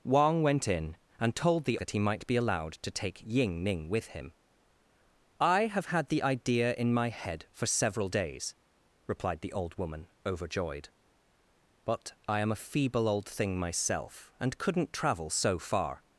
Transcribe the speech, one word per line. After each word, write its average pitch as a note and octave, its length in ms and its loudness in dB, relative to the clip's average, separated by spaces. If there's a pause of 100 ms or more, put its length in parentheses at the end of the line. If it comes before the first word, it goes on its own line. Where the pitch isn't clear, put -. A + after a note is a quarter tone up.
Wang D3 380 4
went C#3+ 260 4
in E2 300 -2 (220)
and A#2 160 2
told E3+ 300 2
the A#2+ 120 0
that - 160 -6
he G#2+ 80 0
might G#2 260 0
be B2 100 2
allowed F#2 380 0
to - 160 -8
take - 340 -6
Ying G#2+ 380 0
ning F2 260 -2
with A2 200 -2
him. D2 260 -12 (1040)
"I F#3 280 4
have G3+ 180 -2
had E3 220 0
the D#3 160 0
idea B2 500 2
in A#2+ 180 2
my A#2 180 2
head E2+ 420 -8
for - 160 -4
several G#2+ 400 0
days," E2+ 480 -4 (500)
replied F2+ 360 -2
the F#2+ 100 -8
old F2 260 -6
woman, D#2+ 320 -6 (140)
overjoyed; E2+ 640 -4 (960)
"but - 280 -2 (160)
I G#2 120 2
am G#2+ 100 2
a G#2+ 140 -4
feeble B2+ 460 2
old G#2 180 0
thing F#2+ 320 -2
myself, F2 800 -4
and B2+ 180 -2
couldn't F3 360 0
travel F#2+ 340 -2
so F#2 300 0
far. D#2+ 440 -2 (180)